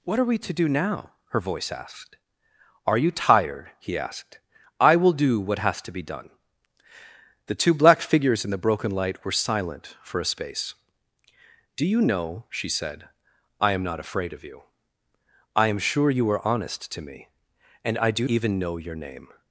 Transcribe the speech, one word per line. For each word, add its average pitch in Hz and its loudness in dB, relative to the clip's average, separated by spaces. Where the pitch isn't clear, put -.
"What 202 -2
are 254 2
we 233 2
to - -6
do 165 2
now?" 156 -2
her 110 2
voice 87 -6
asked. - -16
"Are 104 2
you 156 2
tired?" 82 2
he 87 -6
asked. - -10
"I 147 8
will 180 4
do 135 2
what 98 -2
has 101 -2
to - -12
be 90 -8
done." 76 -12
The - -4
two 170 4
black 156 8
figures 135 2
in 101 -6
the 98 -4
broken 107 0
light 95 -4
were - -4
silent 95 -4
for - -4
a 80 -6
space. - -8
"Do 143 0
you 214 2
know," 95 -2
she - -8
said, 78 -8
"I 104 2
am 92 -2
not 87 -4
afraid 87 -6
of - -16
you. 71 -18
I 110 4
am 104 0
sure 147 0
you 123 2
are 104 -2
honest 110 -4
to 87 -10
me. 71 -16
And 113 -2
I 113 2
do 110 -2
even 110 0
know 87 -4
your 82 -8
name!" 69 -12